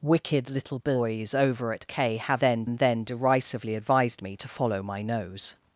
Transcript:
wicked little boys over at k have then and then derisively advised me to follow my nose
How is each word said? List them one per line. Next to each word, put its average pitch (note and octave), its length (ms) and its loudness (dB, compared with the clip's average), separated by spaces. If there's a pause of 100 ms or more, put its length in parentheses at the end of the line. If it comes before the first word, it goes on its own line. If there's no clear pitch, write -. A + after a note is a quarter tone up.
wicked D3 460 2
little C3+ 300 -4
boys A#2 560 0
over B2+ 380 2
at - 120 -8
k A#2 320 0
have B2+ 260 0
then A#2 260 4
and A#2+ 140 -4
then A#2+ 260 2
derisively B2 720 0
advised B2 460 2
me G2 160 -10
to - 100 -6
follow G#2+ 340 -2
my G2+ 200 -6
nose G#2 520 -4 (220)